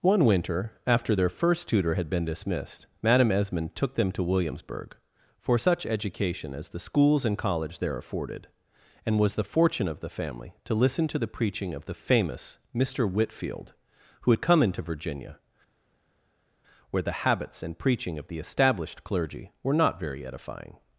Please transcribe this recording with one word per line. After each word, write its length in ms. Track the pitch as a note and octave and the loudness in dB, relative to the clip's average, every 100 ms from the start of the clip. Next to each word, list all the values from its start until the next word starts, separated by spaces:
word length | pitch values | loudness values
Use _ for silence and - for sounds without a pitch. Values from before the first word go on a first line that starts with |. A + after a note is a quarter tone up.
One 240 | F3 G#3 | 4 6
winter, 560 | B2+ F#2+ E2+ F2 A2 _ - | 6 4 2 -2 -4 _ 0
after 280 | A#2 - | 2 2
their 160 | G2+ F2+ | 2 2
first 380 | - E3+ F3 - | 2 0 0 2
tutor 280 | G#2+ E2 | 2 2
had 140 | E2 D#2 | 0 0
been 140 | F2+ | -2
dismissed, 640 | E2 D#2 - E2+ - - - _ | -2 -4 -4 -4 -4 -14 -20 _
Madam 300 | A2 B2+ A#2+ | 2 4 4
Esmond 420 | G2 G2 F2 E2 | 2 0 -2 -4
took 200 | - C3+ | -4 -2
them 180 | - G2 | 0 -2
to 100 | - | 0
Williamsburg, 720 | F2 F#2 E2 D2+ - G#1+ G1+ - _ _ _ _ | 0 2 0 -4 -8 -10 -10 -18 _ _ _ _
for 180 | - A#2+ | 0 2
such 300 | F#3 F3 - | 2 0 -2
education 640 | G#2+ G2+ - F#2+ F2 D2 | -4 -4 -2 -2 -2 -8
as 160 | C#2 - | -8 -8
the 100 | E2+ | -8
schools 460 | - C#3+ C#3+ D3+ | -2 4 4 4
and 140 | B2 G2+ | 2 0
college 400 | G#2+ E2+ D#2+ - | 0 -2 -2 -4
there 180 | E2+ C2 | -4 -4
afforded, 520 | - F2+ C2+ G#1 - _ _ _ _ _ - | -6 -6 -6 -8 -12 _ _ _ _ _ 0
and 120 | G#2+ | 2
was 180 | G#2 - | 2 2
the 140 | G#2 | -2
fortune 380 | D#3+ E3 - F2+ | 2 2 2 -2
of 120 | D2+ | -2
the 100 | E2 | -8
family 420 | - D#2+ A#1+ A#1 _ | -6 -6 -6 -14 _
to 100 | - | -4
listen 320 | A2 B2+ - D#3+ | 2 2 2 -2
to 120 | C#3 | -2
the 80 | A#2 | -4
preaching 460 | - A2 - F#2 | 0 -2 0 -6
of 140 | D2+ - | -6 -8
the 80 | |
famous 640 | F2 - B2 F2 B1+ - - _ | -10 2 2 2 -4 -10 -12 _
Mister 320 | A#2 C3+ - G#2+ | -2 -2 0 0
Whitfield, 680 | F#2+ A2 - D2+ G1+ - _ _ _ _ _ | 0 -2 -2 -8 -8 -12 _ _ _ _ _
who 120 | - | 2
had 100 | A2+ | 2
come 220 | - E3+ | 4 4
into 180 | A2 F#2 | 4 0
Virginia, 580 | E2 D#2 E2 C#2+ G#1+ - _ _ _ _ _ _ _ _ _ _ _ _ _ _ _ | -6 -6 -6 -8 -10 -16 _ _ _ _ _ _ _ _ _ _ _ _ _ _ _
where 120 | F#2+ | -2
the 240 | E2+ - C3 | -2 -2 0
habits 340 | G#2+ D#2 - | 0 -2 -8
and 160 | E2 E2 | -8 -2
preaching 400 | C3+ B2 - D#2 | 0 0 -2 -8
of 120 | D2 | -8
the 100 | D#2+ | -8
established 640 | D2+ - C3+ G#2 D#2 - | -6 0 2 2 -6 -10
clergy 480 | - F#2+ E2 C2+ F#2+ _ | -4 -2 -2 -8 -14 _
were 100 | C3 | -2
not 240 | D3+ C#3+ F2 | 2 0 0
very 260 | D#2+ C#2 | -8 -6
edifying. 520 | C2 B1 - G1+ G1+ G1+ _ | -10 -10 -12 -12 -14 -20 _